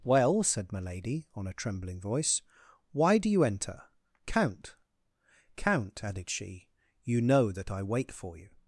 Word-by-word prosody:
"Well," 135 - +5
said 105 - +1
Milady, 95 - -6
on 100 -2 -7
a 95 - -8
trembling 90 -4 -7
voice, 130 +10 +2 0.5
"why 165 +9 +6
do 220 0 0
you 195 -6 +6
enter? 100 -8 -2 0.4
Count, - - -1 0.8
Count," 105 +2 0
added 95 -3 -7
she, 95 -3 -6 0.3
"you 120 0 +1
know 125 -2 +5
that 95 +1 -9
I 95 0 -5
wait 120 +6 -2
for 90 -3 -12
you." 90 +4 -21
105 Hz, 150 wpm, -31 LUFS, 95-135 Hz, 0.8 s, why